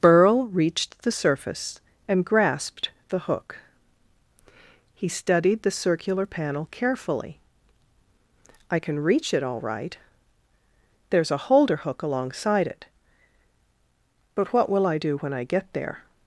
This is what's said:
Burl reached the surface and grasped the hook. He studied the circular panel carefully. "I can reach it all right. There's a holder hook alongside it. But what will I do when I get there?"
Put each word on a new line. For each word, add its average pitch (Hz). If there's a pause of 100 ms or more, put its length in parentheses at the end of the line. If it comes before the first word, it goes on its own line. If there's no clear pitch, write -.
Burl 185
reached 175
the 240
surface - (280)
and 185
grasped 185 (200)
the 185
hook. - (1400)
He -
studied 185
the 196
circular 190
panel 151
carefully. - (1300)
"I 170
can 147
reach 196
it 139
all 123
right. 110 (1120)
There's 165
a 139
holder 262
hook -
alongside 151
it. - (1500)
But 202
what 240
will 196
I 160
do 151
when 139
I 123
get 185
there?" - (220)